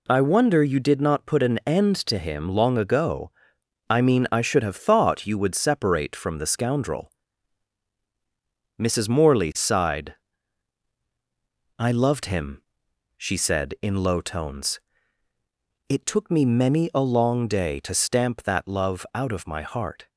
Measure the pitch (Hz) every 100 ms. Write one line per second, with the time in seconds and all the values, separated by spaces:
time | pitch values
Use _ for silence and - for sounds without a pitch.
0 | - 131 139 202 247 165 147 135 127 139
1 | 147 147 - 147 123 117 - 175 202 190
2 | - 101 80 73 82 95 120 123 98 123
3 | 160 69 78 _ _ _ _ _ _ 117
4 | 127 127 123 113 117 147 110 90 - 220
5 | 117 76 101 107 98 - 151 147 101 82
6 | 71 - 90 78 76 - 120 143 85 73
7 | - _ _ _ _ _ _ _ _ _
8 | _ _ _ _ _ _ _ - 113 120
9 | 104 127 160 123 82 - - 104 85 73
10 | 76 - _ _ _ _ _ _ _ _
11 | _ _ _ _ _ _ _ - 113 120
12 | 131 147 - 90 71 69 _ _ _ _
13 | _ _ - 95 - 80 67 - 104 98
14 | 92 87 - 87 76 69 65 - _ _
15 | _ _ _ _ _ _ _ _ _ 139
16 | - 214 - 165 131 117 127 156 165 139
17 | 135 120 120 123 117 104 85 71 - 90
18 | - 123 123 117 - 92 - 98 95 90
19 | - - 131 95 - 78 76 123 90 -
20 | -